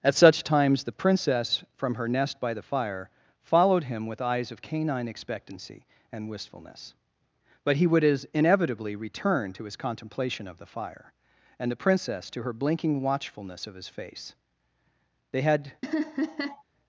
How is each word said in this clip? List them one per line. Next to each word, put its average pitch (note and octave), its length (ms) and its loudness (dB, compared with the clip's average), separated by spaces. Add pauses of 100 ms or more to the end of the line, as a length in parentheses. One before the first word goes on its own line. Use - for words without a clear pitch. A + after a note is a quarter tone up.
At C#3 120 4
such D#3+ 280 8
times C#3 420 4
the A#2+ 60 -6
Princess C#3 720 0 (120)
from B2 200 -2
her A#2 120 -4
nest C3 320 0
by A#2+ 140 -2
the G#2+ 100 -8
fire G#2 460 -4 (340)
followed F3+ 400 4
him A2+ 240 -4
with A2+ 140 -8
eyes B2 300 -2
of A2 100 -14
canine D3+ 460 -2
expectancy G#2 760 -12 (260)
and G#2+ 180 -8
wistfulness. - 680 -14 (680)
But C#3+ 140 2
he E3+ 80 4
would E3 180 6
as D3 300 4
inevitably D3+ 600 2
return A2 580 -2
to A2 120 -12
his G#2 120 -12
contemplation A#2 720 -6
of E2+ 100 -16
the F2+ 80 -18
fire, - 460 -12 (460)
and B2 120 -2
the - 60 -4
Princess B2+ 540 0
to A#2+ 140 -8
her A#2+ 100 -4
blinking C#3+ 480 0
watchfulness G#2+ 640 -6
of G2+ 80 -14
his F#2 140 -16
face. - 480 -14 (960)
They C3 100 -2
had D3 300 0 (1160)